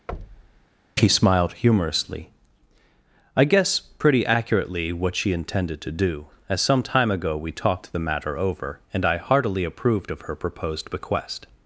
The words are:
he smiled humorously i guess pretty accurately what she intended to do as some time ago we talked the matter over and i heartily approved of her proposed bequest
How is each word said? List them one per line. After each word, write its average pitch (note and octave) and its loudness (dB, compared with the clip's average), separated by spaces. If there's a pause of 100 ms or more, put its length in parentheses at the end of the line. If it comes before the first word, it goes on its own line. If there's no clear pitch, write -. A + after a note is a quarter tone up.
(1000)
he G#2+ 6
smiled F#2 4
humorously E2+ 0 (1040)
i C3+ 6
guess D3 4
pretty - 2
accurately F2+ 0
what F2 -2
she - 0
intended E2 -2
to D2+ -6
do D#2+ -2 (220)
as F#2 -2
some C3 2
time A#2+ 2
ago E2 -2
we D#2+ -6
talked - -2
the F2 -4
matter D#2 -4
over D#2+ -4 (140)
and F#2+ 0
i E2+ 2
heartily G#2 0
approved F#2+ -2
of D#2 -8
her D#2 -8
proposed D#2+ -6
bequest - -6 (180)